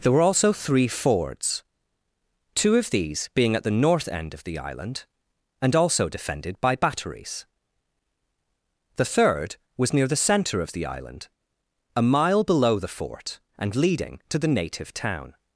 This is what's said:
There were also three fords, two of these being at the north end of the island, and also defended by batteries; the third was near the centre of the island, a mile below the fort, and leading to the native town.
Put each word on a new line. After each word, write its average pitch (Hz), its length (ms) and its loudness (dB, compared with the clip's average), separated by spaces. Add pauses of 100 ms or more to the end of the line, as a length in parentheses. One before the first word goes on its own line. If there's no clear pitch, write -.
There 127 100 4
were 156 160 6
also 196 240 4
three 131 360 2
fords, 90 720 -2 (920)
two 214 200 4
of 240 140 2
these 80 460 -2
being 113 200 4
at 110 60 -2
the 107 160 0
north 151 300 2
end 80 260 -6
of - 120 -16
the 82 120 -6
island, 71 480 -8 (560)
and 131 140 2
also 160 340 2
defended 76 500 -8
by 127 160 2
batteries; - 720 -6 (1500)
the 131 100 2
third 104 520 0 (200)
was 127 160 2
near 139 140 2
the 147 160 0
centre 202 360 0
of 82 120 -4
the 82 160 -6
island, 65 400 -12 (680)
a 120 60 0
mile 156 420 2
below 123 360 4
the 90 160 -8
fort, - 460 -10 (180)
and 101 160 -4
leading 139 440 -2 (100)
to 160 100 -2
the 156 140 0
native 85 380 -4
town. 76 440 -6 (200)